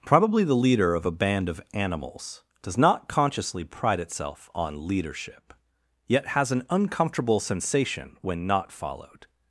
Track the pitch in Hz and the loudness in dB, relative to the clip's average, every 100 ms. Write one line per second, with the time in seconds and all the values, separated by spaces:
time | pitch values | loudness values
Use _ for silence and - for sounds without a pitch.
0 | - 156 214 220 180 123 127 120 90 85 | 6 4 6 2 4 4 4 4 4 2
1 | 90 82 101 98 87 85 - 104 98 82 | -2 0 0 2 -2 -6 -8 -4 -2 -4
2 | 65 - - - _ _ - 90 160 - | -6 -12 -16 -16 _ _ -6 4 4 4
3 | - - 143 - - 92 80 - 113 90 | -2 0 0 0 -6 -8 -10 -4 0 0
4 | 85 - 73 71 - 87 80 73 78 95 | -2 -6 -8 -10 -10 -4 -4 -4 -2 -2
5 | 80 67 - - _ - _ _ _ _ | -2 -8 -14 -16 _ -20 _ _ _ _
6 | - 127 - 143 131 127 - 185 202 - | -2 -2 0 -2 0 -2 0 0 0 0
7 | 165 - 117 107 - 95 - 143 131 - | -2 0 2 0 0 -4 0 0 0 -6
8 | 65 - 95 85 92 98 - - 73 69 | -10 -8 -4 -2 0 0 0 -8 -8 -8
9 | - - - _ _ | -14 -20 -20 _ _